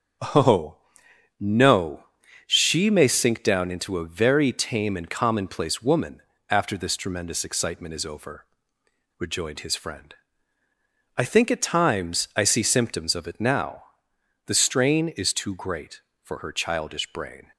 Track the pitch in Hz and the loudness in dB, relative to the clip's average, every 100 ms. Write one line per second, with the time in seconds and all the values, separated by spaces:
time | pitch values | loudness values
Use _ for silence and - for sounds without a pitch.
0 | _ _ 120 151 127 98 76 - _ - | _ _ 2 4 6 4 2 -16 _ -20
1 | _ _ _ _ 101 107 135 107 82 71 | _ _ _ _ 0 6 8 6 2 -8
2 | _ _ _ - - - - 156 214 196 | _ _ _ -20 -2 0 2 2 2 4
3 | 131 - 123 110 - 95 90 90 - 90 | 4 4 2 2 0 0 -2 -6 -6 -6
4 | 82 85 117 143 139 - - 113 104 95 | -6 0 2 4 2 -2 -4 -2 -2 -4
5 | 85 - 117 110 95 - 82 - 117 160 | -6 -2 0 0 -4 -6 -6 -2 0 0
6 | 80 65 _ _ _ 104 - 95 90 - | 0 -12 _ _ _ -2 0 -6 -6 -6
7 | 98 90 85 78 85 - 85 85 85 80 | -6 -8 -6 -8 -6 -4 -4 -6 -10 -10
8 | 78 76 - 76 _ _ _ _ _ _ | -10 -10 -14 -16 _ _ _ _ _ _
9 | _ _ 85 - 80 73 80 - - 71 | _ _ -8 -6 -8 -10 -8 -8 -8 -12
10 | 71 - _ _ _ _ _ _ _ _ | -18 -20 _ _ _ _ _ _ _ _
11 | _ - 123 214 240 - - 170 170 104 | _ -4 4 4 4 -2 0 2 4 2
12 | 85 87 - - 101 123 104 127 117 - | -2 -4 -4 0 2 2 2 2 0 -4
13 | 80 87 85 - 113 135 76 - - _ | -4 -4 -6 -2 0 0 -4 -10 -20 _
14 | _ _ _ _ - 104 - 135 131 156 | _ _ _ _ -4 0 2 2 2 2
15 | 165 156 92 - - 90 95 82 71 - | 0 -2 -4 -2 -6 -8 -6 -8 -8 -20
16 | _ _ - 71 82 - - 82 78 76 | _ _ -12 -10 -8 -6 -4 -4 -4 -8
17 | - 85 69 65 - | -8 -8 -10 -14 -20